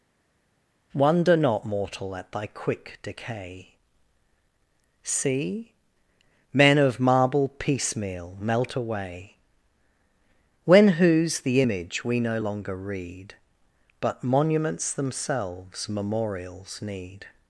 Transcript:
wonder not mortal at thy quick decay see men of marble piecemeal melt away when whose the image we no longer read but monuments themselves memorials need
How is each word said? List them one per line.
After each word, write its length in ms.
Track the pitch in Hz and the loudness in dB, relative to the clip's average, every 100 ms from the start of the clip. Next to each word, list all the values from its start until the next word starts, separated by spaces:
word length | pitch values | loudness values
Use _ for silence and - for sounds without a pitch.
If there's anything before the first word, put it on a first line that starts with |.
| _ _ _ _ _ _ _ _ _ | _ _ _ _ _ _ _ _ _
wonder 440 | - 139 175 170 165 | 0 2 4 4 4
not 280 | 143 107 | 4 0
mortal 520 | 107 101 98 - 95 92 | -2 -4 -6 -8 -10 -10
at 160 | - | -10
thy 160 | 104 107 | -10 -10
quick 500 | - - 120 - - | -6 -4 -4 -10 -16
decay 720 | - - - 110 90 92 95 _ _ _ _ _ _ _ _ _ _ _ _ _ | -14 -12 -12 -10 -12 -16 -20 _ _ _ _ _ _ _ _ _ _ _ _ _
see 720 | - - 143 131 165 208 226 _ _ _ _ _ _ _ _ | -8 -4 -2 -2 -4 -6 -12 _ _ _ _ _ _ _ _
men 260 | 131 143 147 | 6 6 8
of 220 | 139 117 | 4 4
marble 480 | 127 131 127 143 135 | 4 4 4 2 0
piecemeal 880 | _ - 135 - 110 101 90 87 95 | _ -2 -2 -2 -4 -6 -6 -12 -6
melt 340 | 107 117 127 135 | -2 0 0 -4
away 600 | 113 107 95 87 95 _ _ _ _ _ _ _ _ _ _ _ _ _ | -4 -6 -6 -12 -16 _ _ _ _ _ _ _ _ _ _ _ _ _
when 240 | - 190 208 | 6 8 8
whose 520 | 160 180 160 165 - | 6 4 4 2 -2
the 220 | 135 127 | 2 2
image 460 | 127 95 87 - | 2 0 -6 -6
we 140 | 120 120 | -2 -2
no 200 | 117 113 | 0 -2
longer 380 | 107 104 98 92 | -4 -6 -8 -10
read 580 | 98 98 87 90 98 - _ _ _ _ _ _ | -8 -8 -10 -14 -18 -20 _ _ _ _ _ _
but 220 | 120 - | -4 -2
monuments 680 | 127 135 156 156 156 165 - | 0 2 2 0 -2 -4 -8
themselves 920 | - 139 - - 135 95 90 92 - - | -4 -6 -6 -6 -4 -4 -8 -10 -12 -6
memorials 920 | 104 101 110 110 95 90 90 95 - | -4 -2 -2 -2 -6 -10 -16 -16 -10
need 440 | 104 98 90 98 - _ | -8 -8 -12 -16 -20 _